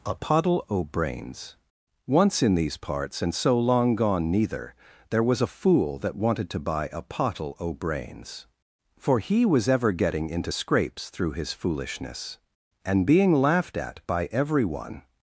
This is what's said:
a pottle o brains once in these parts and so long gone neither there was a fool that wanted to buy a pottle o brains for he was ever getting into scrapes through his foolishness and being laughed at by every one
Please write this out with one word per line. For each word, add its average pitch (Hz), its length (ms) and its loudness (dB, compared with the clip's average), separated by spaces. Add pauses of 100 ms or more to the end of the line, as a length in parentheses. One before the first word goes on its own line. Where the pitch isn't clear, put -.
a 104 120 -4
pottle 170 560 2
o 92 160 0
brains 64 720 -6 (480)
once 180 340 4
in 107 140 6
these 80 240 0
parts 71 420 -6
and 85 140 0
so 127 240 2
long 120 380 2
gone 95 340 0
neither 85 460 -2 (340)
there 113 140 2
was 123 180 2
a 117 60 0
fool 92 500 2
that 90 160 -4
wanted 107 360 -2
to 92 100 -4
buy 76 320 -2
a 78 100 -8
pottle 82 560 -4
o 85 160 -4
brains 71 720 -8 (500)
for 131 220 2
he 214 260 2
was 139 240 4
ever 120 220 4
getting 80 400 0
into 82 220 -2
scrapes - 600 -2
through 85 220 -2
his 76 220 -6
foolishness 65 840 -6 (460)
and 95 220 2
being 180 280 6
laughed 151 440 2
at 64 280 -8
by 87 280 0
every 143 320 0
one 69 380 -6 (260)